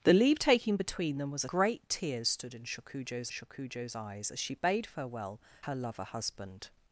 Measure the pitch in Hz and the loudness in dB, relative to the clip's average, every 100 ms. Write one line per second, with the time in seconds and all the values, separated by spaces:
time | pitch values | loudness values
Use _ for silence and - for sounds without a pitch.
0 | - 185 262 302 - 247 220 202 185 - | 8 8 8 6 6 6 4 0 -2 -2
1 | 160 139 143 143 127 180 202 240 _ - | -2 -2 -4 -4 -2 2 2 2 _ -4
2 | 165 123 117 - 123 120 120 - - 139 | -2 0 -2 -2 -6 -10 -10 -10 -8 -8
3 | 123 123 120 - - - 131 123 120 117 | -6 -6 -6 -8 -12 -10 -8 -6 -6 -6
4 | 107 101 107 - - - 180 208 220 - | -8 -6 -6 -6 -6 0 2 2 -2 -8
5 | 131 117 101 107 - - - 135 120 113 | -6 -6 -6 -8 -18 -10 -6 -4 -4 -6
6 | 95 117 107 - 98 95 - _ _ | -8 -6 -6 -8 -12 -12 -16 _ _